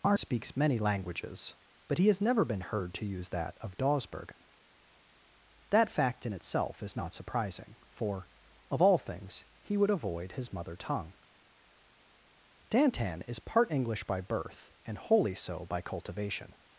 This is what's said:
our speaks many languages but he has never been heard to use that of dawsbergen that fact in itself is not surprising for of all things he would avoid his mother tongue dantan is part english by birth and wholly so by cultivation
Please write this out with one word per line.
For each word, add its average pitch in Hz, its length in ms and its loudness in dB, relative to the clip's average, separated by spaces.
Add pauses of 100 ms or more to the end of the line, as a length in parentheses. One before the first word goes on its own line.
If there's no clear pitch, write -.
our 202 140 6
speaks - 400 0
many 139 220 4
languages 98 760 -2 (320)
but 143 100 2
he 185 80 6
has 202 160 6
never 226 220 4
been 113 160 0
heard 92 340 -2
to 107 120 -4
use 92 240 -4
that 85 300 -2
of 95 180 -8
dawsbergen - 640 -2 (1300)
that 220 180 6
fact 131 340 0
in 110 100 -4
itself - 500 -2
is 98 120 -4
not 87 180 -4
surprising - 640 -4 (120)
for 101 400 -4 (420)
of 135 100 -2
all 185 200 6
things 95 460 -8 (180)
he 202 120 -2
would 202 140 2
avoid 92 440 -2
his 123 200 -6
mother 87 220 -6
tongue 92 380 -4 (1600)
dantan 113 580 2
is 120 120 -4
part 233 320 2
english 120 320 0
by 95 180 0
birth - 480 -4 (160)
and 104 140 -8
wholly 151 340 4
so 90 320 -6
by 87 160 -4
cultivation 101 720 -6 (240)